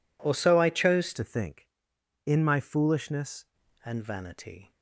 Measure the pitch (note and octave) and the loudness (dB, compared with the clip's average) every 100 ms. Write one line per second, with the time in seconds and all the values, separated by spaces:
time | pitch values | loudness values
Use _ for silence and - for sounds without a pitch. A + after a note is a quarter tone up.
0 | _ _ D3 C#3 F3 E3+ E3 E3 F3+ F3+ | _ _ -4 2 4 6 4 2 2 2
1 | E3+ - A2+ A#2+ F2+ - _ _ _ _ | 0 -8 -6 -6 -6 -12 _ _ _ _
2 | _ _ - D3+ D#3 C#3+ - D3+ D3+ D#3 | _ _ 0 2 2 0 0 0 2 0
3 | - C#3+ C#3+ - _ _ _ _ A#2 A#2 | -2 -6 -6 -12 _ _ _ _ -8 -8
4 | G#2+ G2 F2+ E2 - F2+ G2 _ | -6 -8 -10 -14 -16 -18 -20 _